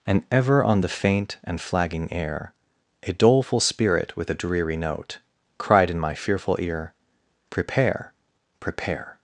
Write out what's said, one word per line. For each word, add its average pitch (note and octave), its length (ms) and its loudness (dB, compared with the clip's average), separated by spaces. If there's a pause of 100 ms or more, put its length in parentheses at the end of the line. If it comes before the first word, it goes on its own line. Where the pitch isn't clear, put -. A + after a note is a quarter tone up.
"And G2 240 2
ever C3 320 4
on G#2 180 4
the F2+ 80 0
faint G2+ 560 -2
and F2+ 160 -6
flagging E2+ 520 -2
air D2+ 420 -6 (500)
A F#2+ 80 -6
doleful B2 480 4
spirit F2+ 560 0
with E2+ 140 -6
a E2 40 -2
dreary E2+ 420 -2
note D#2+ 440 -6 (380)
Cried F#2+ 320 6
in E2+ 100 -2
my D#2 140 -2
fearful G2 460 -2
ear, E2 340 -6 (560)
'Prepare! - 640 -2 (460)
prepare!' - 640 -8